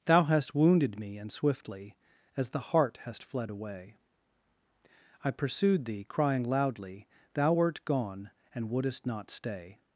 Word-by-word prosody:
Thou 170 0 +8
hast 155 -2 +2
wounded 150 - +5
me 105 -1 -9
and 105 +1 -10
swiftly 115 -9 -3 0.4
As 130 -3 -2
the - - -6
hart 155 -8 +3
hast 120 -2 -10
fled 120 -4 -6
away. 100 -1 -10 1.3
I 140 - +1
pursued 155 +6 +1
Thee, 105 -3 -7
crying 135 -1 +1
loudly, 115 -7 -2 0.3
Thou 150 +2 +3
wert 170 0 +2
gone, 105 -8 -3 0.2
and 115 -2 -5
wouldest 130 +1 -2
not 110 -5 -5
stay. 100 -3 -7
125 Hz, 145 wpm, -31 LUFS, 105-145 Hz, 1.3 s, Thou